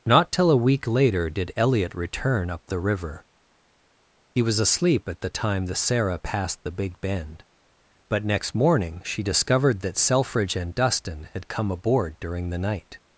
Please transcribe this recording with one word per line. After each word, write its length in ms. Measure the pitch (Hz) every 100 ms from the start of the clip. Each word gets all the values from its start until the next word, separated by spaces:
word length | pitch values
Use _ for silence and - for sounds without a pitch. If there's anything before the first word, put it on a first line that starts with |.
Not 260 | 113 127 -
till 180 | - 180
a 80 | 135
week 300 | 120 139 -
later 420 | 120 135 92 82
did 220 | 80 87 -
Elliot 360 | 120 120 87
return 560 | - 87 - 135 120 87
up 140 | 87 -
the 120 | 92
river. 460 | 95 101 85 78 _ _ _ _ _ _ _ _ _ _ _
He 80 | 127
was 180 | 113 107
asleep 500 | 101 - 175 131 -
at 120 | 90
the 80 | 92
time 360 | - 107 98
the 100 | 90
Sarah 440 | 90 - 120 101 90
passed 440 | - 104 92 -
the 80 | 92
big 300 | 87 98 87
bend, 420 | 95 98 78 80 - _ _ _ _ _ _
but 160 | 107
next 320 | 104 101 -
morning 460 | 107 151 151 85 85
she 200 | - -
discovered 580 | 101 92 - 131 139 104
that 160 | 95 -
Selfridge 580 | - 131 131 120 98
and 180 | 95 87
Dustin 540 | 87 127 - - 78 80
had 160 | 92 -
come 220 | - 104
aboard 460 | 87 110 127 85 80
during 300 | 85 87 87
the 100 | 87
night. 400 | 98 98 _ - _